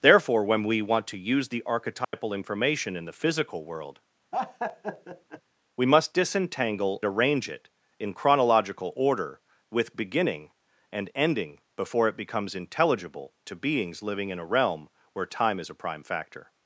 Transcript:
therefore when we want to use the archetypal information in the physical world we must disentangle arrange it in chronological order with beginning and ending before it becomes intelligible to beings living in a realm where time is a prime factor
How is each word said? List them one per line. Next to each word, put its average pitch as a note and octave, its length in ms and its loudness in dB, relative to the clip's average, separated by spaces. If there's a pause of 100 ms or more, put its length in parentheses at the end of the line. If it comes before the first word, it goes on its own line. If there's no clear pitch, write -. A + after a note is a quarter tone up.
therefore C#3 420 8
when G#2+ 200 4
we A2 180 0
want G#2+ 260 0
to G#2+ 100 -10
use A#2+ 320 -2
the A#2+ 160 -6
archetypal A#2 680 -4
information G#2 640 -4
in E2+ 100 -8
the E2 80 -12
physical D3+ 500 -2
world D2+ 360 -10 (1800)
we B2+ 80 2
must D3+ 280 4
disentangle A2+ 920 -2
arrange A#2+ 460 2
it - 180 -14 (320)
in G#2 140 -6
chronological A2+ 840 4
order A2+ 440 0 (300)
with A2+ 260 -2
beginning G2+ 540 -2 (400)
and G2+ 240 -6
ending B2 460 -2 (160)
before A2+ 320 0
it G2+ 80 -2
becomes G2+ 380 -6
intelligible F2+ 760 -2 (120)
to - 100 -12
beings G2+ 480 -4
living G2+ 280 -4
in F#2 80 -6
a E2+ 80 -8
realm F2+ 420 0 (240)
where F#2 140 -4
time G#2+ 340 0
is D#2 100 -10
a D2+ 40 -14
prime D#2 280 -8
factor - 500 -8 (140)